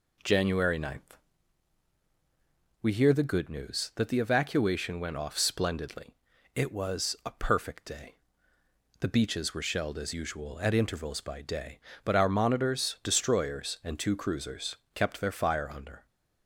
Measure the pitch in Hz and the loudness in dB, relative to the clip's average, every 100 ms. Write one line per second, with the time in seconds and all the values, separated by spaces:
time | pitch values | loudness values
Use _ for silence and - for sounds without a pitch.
0 | _ _ - 98 95 92 90 82 73 67 | _ _ 4 4 6 4 2 2 -4 -8
1 | _ - _ _ _ _ _ _ _ _ | _ -20 _ _ _ _ _ _ _ _
2 | _ _ _ _ _ _ _ _ 110 104 | _ _ _ _ _ _ _ _ 0 6
3 | 139 143 143 92 78 76 - - - - | 6 6 4 0 -2 -8 -6 -6 -6 -4
4 | 110 123 113 123 139 156 101 90 - 87 | 0 0 4 2 4 2 2 0 -2 -4
5 | 87 73 76 - - - 87 82 71 - | -4 -4 -4 0 -2 0 -2 0 -6 -10
6 | - _ _ _ _ - 139 104 95 90 | -16 _ _ _ _ -4 -2 -2 -4 -2
7 | - - - - - 101 - - - 76 | -4 -4 -10 -4 2 2 0 -12 -12 -12
8 | 73 _ _ _ _ _ _ _ _ _ | -14 _ _ _ _ _ _ _ _ _
9 | - 120 110 87 76 87 - 90 76 73 | 2 2 2 0 -4 -4 -4 -2 -4 -6
10 | 73 85 78 78 73 82 107 110 110 85 | -6 -6 -6 -8 -10 -2 2 4 2 -2
11 | 76 69 - 69 71 80 76 - - - | -6 -6 -8 -10 -6 -6 -8 -16 -20 -8
12 | - 98 98 101 113 127 131 131 - - | 2 4 4 4 2 2 0 0 -4 -4
13 | - - - 110 71 71 - - 85 80 | 0 0 2 2 2 -6 -8 -8 -8 -2
14 | 104 101 - 76 69 65 - - _ - | 0 0 -2 -4 -6 -8 -8 -10 _ -2
15 | 104 - 98 - 87 80 71 71 71 - | -2 0 -6 0 0 0 -2 -10 -14 -18
16 | _ _ _ _ | _ _ _ _